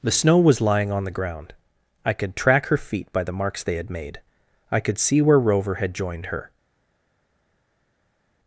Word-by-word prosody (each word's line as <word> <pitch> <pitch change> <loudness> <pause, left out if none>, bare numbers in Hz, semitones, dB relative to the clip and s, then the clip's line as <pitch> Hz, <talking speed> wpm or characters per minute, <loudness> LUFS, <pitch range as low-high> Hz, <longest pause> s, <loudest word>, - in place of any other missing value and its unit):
The 115 - -1
snow 160 +7 +6
was 150 -9 +5
lying 105 -1 +1
on 100 0 -2
the 95 - -7
ground; 85 -4 -8 0.5
I - - 0
could 100 -2 -7
track 130 +4 +4
her 150 - +2
feet 105 -8 -9
by 95 - -1
the 90 - -7
marks 100 +2 -5
they - - -4
had 85 +2 -8
made; 80 -4 -10 0.5
I - - +2
could 105 -2 -3
see 140 +6 +3
where 150 -1 +6
Rover 100 -5 0
had 95 0 -4
joined 90 -2 -7
her. - - -8
100 Hz, 185 wpm, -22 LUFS, 90-120 Hz, 0.5 s, snow